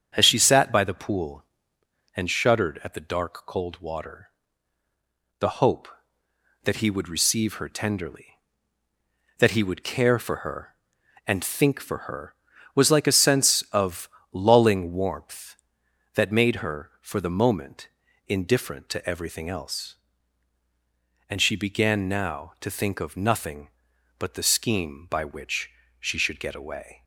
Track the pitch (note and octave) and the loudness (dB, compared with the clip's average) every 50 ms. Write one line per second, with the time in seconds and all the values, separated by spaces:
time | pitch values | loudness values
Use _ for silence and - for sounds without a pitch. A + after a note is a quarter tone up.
0 | _ _ - - A#2+ - - A2+ - - C#3 C3+ - - A#2 G#2 G2 G2 F2+ - | _ _ 2 4 4 4 6 4 4 6 6 6 6 4 2 2 2 2 -4 -8
1 | - - G#2+ F#2 E2 D2 D#2 E2+ _ _ _ _ _ _ _ _ _ _ _ _ | -6 -4 -2 -2 -2 -4 -8 -14 _ _ _ _ _ _ _ _ _ _ _ _
2 | _ _ _ - F2+ E2+ - - - B2+ A#2 A2 F#2+ D#2+ D2 - - F2+ - - | _ _ _ -6 -4 -2 -4 2 4 4 4 4 2 -4 -4 -8 -14 -10 -12 -12
3 | D#2+ _ F2 F2 F2 E2 - - _ - - F#2+ F2+ F2 F2 - F2+ D#2+ D#2+ D#2 | -8 _ -4 -4 -4 -6 -8 -16 _ -8 -6 -6 -6 -6 -10 -12 -10 -8 -8 -8
4 | - C#2+ - - - _ _ _ _ _ _ _ _ _ _ _ _ _ _ _ | -10 -12 -16 -18 -20 _ _ _ _ _ _ _ _ _ _ _ _ _ _ _
5 | _ _ _ _ _ _ _ _ G#2 - - - C#3 A#2+ E2 - - - - _ | _ _ _ _ _ _ _ _ -2 -2 2 4 4 4 4 0 -10 -20 -20 _
6 | _ _ _ _ _ _ _ _ _ _ _ _ _ G#2+ G2 - G#2+ G#2+ F#2+ G2 | _ _ _ _ _ _ _ _ _ _ _ _ _ -2 -2 2 0 0 0 0
7 | E2+ E2 E2+ D#2 - - - A2+ A2 G#2 - - D#2+ D2 _ - - G#2 G#2 F#2 | -4 -4 -2 0 0 0 2 0 -2 -2 -4 -6 -10 -10 _ -4 -4 -2 -2 -4
8 | F2 C#2+ - - - _ _ _ _ _ _ _ _ _ _ _ _ _ _ _ | -6 -10 -12 -16 -20 _ _ _ _ _ _ _ _ _ _ _ _ _ _ _
9 | _ _ _ _ _ _ _ - B2 A2+ F#2+ A2+ G#2 F#2 F2+ - _ - - - | _ _ _ _ _ _ _ 2 2 2 4 2 0 0 -4 -6 _ -10 -2 2
10 | B2 B2 B2 A2+ - - E2+ - - D#2 C#2 D2 - - _ _ _ _ _ _ | 2 2 2 2 0 -6 -8 -6 -6 -8 -10 -10 -14 -18 _ _ _ _ _ _
11 | _ _ _ - _ - G#2 F#2 - - - - D3+ C#3+ C3 - - - D#2 - | _ _ _ -12 _ -2 -2 -2 -2 -6 0 2 2 2 2 -2 -8 -10 -10 -10
12 | - - - C#2+ D2 - _ _ _ _ _ - - - _ C#3 C3+ - D#3 D3 | -8 -10 -12 -12 -12 -16 _ _ _ _ _ -20 -20 -2 _ 2 4 6 4 4
13 | - D3 C3+ - - D3+ C#3 C#3 B2+ - - - - _ - G2+ G2 F#2 E2+ - | 4 4 4 4 4 4 4 4 4 2 2 0 -4 _ 0 0 0 0 -4 -10
14 | - _ _ _ _ _ - F#2 G2 A2 A#2 A#2+ A#2 A2+ G2+ F#2+ F2+ F2 F2 F#2 | -14 _ _ _ _ _ -8 0 6 8 8 10 8 6 4 2 -2 -4 -4 -2
15 | F#2+ F#2 D#2 D2 - _ - - - - - _ _ _ _ _ _ _ _ _ | -2 -2 -4 -6 -12 _ -18 -18 -18 -20 -20 _ _ _ _ _ _ _ _ _
16 | _ _ _ - G#2+ G2 G#2 A2+ A#2+ A#2+ A2+ F#2+ - E2 D2+ D2+ D2 _ _ _ | _ _ _ 0 0 2 4 2 4 2 2 -2 -6 -6 -6 -8 -10 _ _ _
17 | _ - - G#2 F2 F2 F2 F#2+ A#2 B2+ G#2+ E2 C#2 C#2 - - - _ _ _ | _ -6 -6 -4 -2 -2 0 2 4 4 2 2 -4 -12 -18 -20 -20 _ _ _
18 | _ _ _ _ _ - G2+ F#2+ F2 F2+ A#2+ B2+ - - D2 C2+ - _ - - | _ _ _ _ _ -4 -4 -4 2 0 0 0 0 -8 -12 -14 -12 _ -10 -6
19 | - F2+ F2 E2 E2+ D#2+ - E2 D#2+ E2+ F#2+ D#2+ C#2 - - - - - - _ | -6 -6 -6 -6 -8 -10 -10 -10 -8 -8 -8 -8 -8 -10 -10 -10 -10 -14 -20 _
20 | _ _ _ _ _ _ _ _ _ _ _ _ _ _ _ _ _ _ _ _ | _ _ _ _ _ _ _ _ _ _ _ _ _ _ _ _ _ _ _ _
21 | _ _ _ _ _ _ G#2 G2 - - A2 F#2+ G#2 G2 - - A2 A2 G#2+ G#2 | _ _ _ _ _ _ -2 0 0 0 0 -2 -4 -4 0 2 2 2 2 2
22 | F#2+ F#2 G2 G2+ G2 F2 D#2 C#2+ D2+ D#2 _ _ - G#2 - - G#2+ G2+ F#2+ - | 0 -2 -2 -2 -2 -4 -6 -8 -12 -16 _ _ -10 -10 -6 -4 -4 -4 -2 -4
23 | F2 D2+ - F#2 F#2+ A#2 A2 - - D#2+ D2 D2 C#2+ _ _ _ _ _ _ _ | -8 -8 -6 -2 0 0 0 0 -2 -10 -10 -12 -16 _ _ _ _ _ _ _
24 | _ _ _ _ F2+ F#2 _ - - - - - - B2 A2+ G2 E2+ D2+ C#2 C#2 | _ _ _ _ -8 -8 _ -2 0 0 0 2 0 0 0 0 -2 -4 -10 -16
25 | E2 F2 E2 D#2 D#2 D2 C#2+ D2 C2 - - - - - _ _ _ _ _ _ | -8 -6 -4 -4 -4 -6 -10 -14 -10 -8 -8 -8 -8 -10 _ _ _ _ _ _
26 | - - - F2 - - - - - D2+ - - C#2 D2 D2 C#2+ - - - _ | -8 -8 -4 -4 -4 -4 -4 -6 -10 -10 -10 -10 -12 -10 -10 -12 -12 -16 -20 _
27 | _ | _